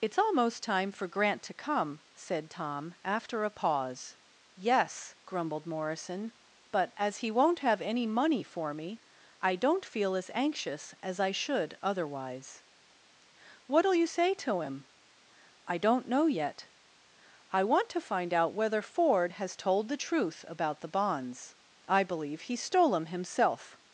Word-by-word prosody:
"It's 220 - -2
almost 280 - +3
time 195 -3 +1
for 195 0 -6
Grant 200 +3 +1
to - - -10
come," 165 - -2
said 160 -4 -5
Tom, 155 +1 -7
after 215 +2 -1
a 210 - 0
pause. 135 -8 -2 0.4
"Yes," 235 +7 +1
grumbled 160 -4 -4
Morrison, 160 +6 -5 0.4
"but 190 -5 +2
as 205 0 -1
he 235 - -2
won't 290 +10 +5
have 230 -6 +3
any 230 +3 -1
money 250 +3 +2
for 155 -4 -6
me, 170 +9 -9 0.4
I 185 0 +4
don't 305 - +2
feel 195 -4 -1
as 185 0 -4
anxious 255 - -2
as 185 0 -5
I 195 -1 +3
should 195 - -1
otherwise." 140 -9 -4 1.0
"What'll 330 +8 +5
you 335 -1 +5
say 345 +3 +2
to 215 - -1
him?" 135 -2 -8 0.8
"I 175 -1 -1
don't 225 +6 +3
know 280 +6 +4
yet. 295 - -2 0.8
I 190 0 +3
want 355 - +4
to 345 -6 -2
find 180 - -2
out 165 -1 +3
whether 215 0 +1
Ford 200 - +3
has 190 -1 -6
told 200 +4 +1
the 290 - -2
truth 295 - -1
about 160 -3 -3
the 165 - -9
bonds. 155 -10 -2 0.3
I 195 +2 +5
believe 160 -4 -5
he 245 - -4
stole 340 - +4
'em 160 0 -3
himself." 180 +1 0
195 Hz, 155 wpm, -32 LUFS, 165-245 Hz, 1.0 s, won't